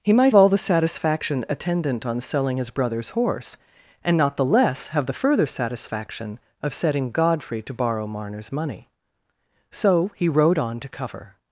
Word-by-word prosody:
He 210 - +4
might 260 +3 +6
all 195 -1 +10
the 200 0 +3
satisfaction 160 - 0
attendant 145 -6 -2
on 120 +1 -3
selling 135 -1 -1
his 125 -2 -4
brother's 115 -3 -2
horse, 240 +1 -2 0.4
and 175 -1 +2
not 140 -3 +2
the 135 - +3
less 130 0 +2
have 150 -3 -1
the - - -3
further 275 - +2
satisfaction 115 -3 -6 0.2
of 150 - -2
setting 145 -6 -1
Godfrey 165 -9 0
to 130 - -10
borrow 115 -3 -2
Marner's 105 +2 -9
money. 155 +3 -6 0.8
So 190 -2 +2
he 175 -2 0
rode 155 +2 +4
on 115 -4 -2
to 135 - -10
cover. - - -10
140 Hz, 165 wpm, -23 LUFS, 120-170 Hz, 0.8 s, all